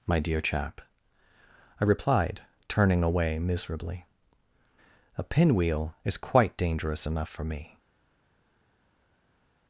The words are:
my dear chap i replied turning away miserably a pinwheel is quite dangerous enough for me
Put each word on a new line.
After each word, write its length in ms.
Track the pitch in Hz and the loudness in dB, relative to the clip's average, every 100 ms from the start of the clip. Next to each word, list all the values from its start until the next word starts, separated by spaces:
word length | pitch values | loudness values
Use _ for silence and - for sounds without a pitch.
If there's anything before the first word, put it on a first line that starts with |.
| - | 0
my 120 | 85 | -2
dear 220 | 80 80 | 0 -2
chap 400 | - 73 71 - - _ _ _ _ _ _ - _ _ | -2 -4 -6 -12 -20 _ _ _ _ _ _ -20 _ _
i 60 | |
replied 580 | 104 101 - 123 82 - - _ _ | 2 2 2 2 0 -4 -16 _ _
turning 340 | - 101 87 | 2 4 4
away 340 | 85 87 80 80 | 2 2 0 -2
miserably 680 | 87 87 - 80 85 87 - _ _ _ _ _ _ _ _ _ _ - | -2 -4 -4 -8 -8 -10 -14 _ _ _ _ _ _ _ _ _ _ -12
a 60 | |
pinwheel 680 | - 143 170 101 85 78 78 - | -2 4 4 4 2 0 -4 -6
is 120 | - - | -6 -6
quite 380 | - 127 110 | 2 2 2
dangerous 500 | - 87 80 80 76 | 0 -2 -2 -2 -2
enough 260 | 78 80 78 | -2 -4 -6
for 180 | - | -8
me 280 | 80 76 76 _ _ _ _ _ _ _ _ _ _ _ _ _ _ _ _ _ _ _ | -8 -8 -12 _ _ _ _ _ _ _ _ _ _ _ _ _ _ _ _ _ _ _